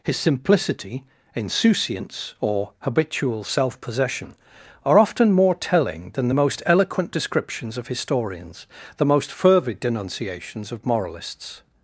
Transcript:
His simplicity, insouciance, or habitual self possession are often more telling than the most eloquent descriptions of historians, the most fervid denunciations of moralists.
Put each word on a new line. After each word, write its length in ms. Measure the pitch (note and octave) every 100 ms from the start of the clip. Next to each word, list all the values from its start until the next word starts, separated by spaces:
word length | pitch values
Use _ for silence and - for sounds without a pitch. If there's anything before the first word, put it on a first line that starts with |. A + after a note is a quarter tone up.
His 140 | - C3
simplicity, 840 | E3 C3+ - G3 - - F#2+ B2+ - _ _
insouciance, 1000 | - G2+ - A3+ - - F#2+ F#2+ - - -
or 340 | A2 G#2 G2+ _
habitual 640 | - A#2+ D3+ - C3+ A2
self 360 | G#2 - C3 -
possession 540 | - A#2 B2 - - - _ - - -
are 140 | C3+ F3
often 340 | G#3+ - A3+
more 220 | F#3 F#3+
telling 580 | F3+ - F3+ A2 D#2+ F#2+
than 160 | C3+ B2
the 60 |
most 300 | C3 C#3+ - -
eloquent 460 | F3 F#3+ - E3+
descriptions 640 | D#3+ - D#3+ - - A2+ A#2
of 120 | A#2
historians, 800 | B2 - C3+ A2 F2 E2+ D#2+ - - - -
the 100 | C#3+
most 240 | C#3+ -
fervid 480 | - F#3 F#3+ B2+ G2+
denunciations 960 | B2 A#2 G2 - G#2 F2+ - A2+ G#2
of 140 | A2+ C3
moralists. 760 | A#2 F2+ E2+ - - - - _ _